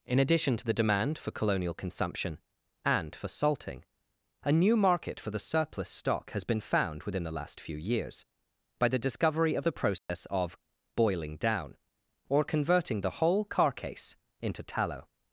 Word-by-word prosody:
In 125 +2 +2
addition 140 -3 +4
to 115 - -6
the 115 - +2
demand 110 +7 +2
for - - -6
colonial 95 -5 0
consumption, 90 -2 -3 0.4
and 75 - +1
for 100 - -6
salting, 140 - 0 0.6
a 145 - +2
new 180 +9 +6
market 190 -5 +3
for - - -6
the 110 0 -3
surplus 145 - -1
stock - - -1
has 100 - -3
been 110 +2 0
found 75 -6 0
within 95 -2 -3
the 80 -1 -5
last 75 - -5
few 80 - -7
years, 110 +9 -2 0.5
by - - +5
the 130 - +1
discovery 155 +6 +2
of - - -2
the 170 - +2
process 90 -6 -2
of" 90 -3 -2 0.4
boiling 90 -9 +1
down," 95 -5 -1 0.5
or 145 +2 +4
converting 155 - +2
the - - -3
whole 180 +6 +4
carcase 205 - +1 0.3
into - - -3
tallow. - - -3
110 Hz, 165 wpm, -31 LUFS, 90-150 Hz, 0.6 s, new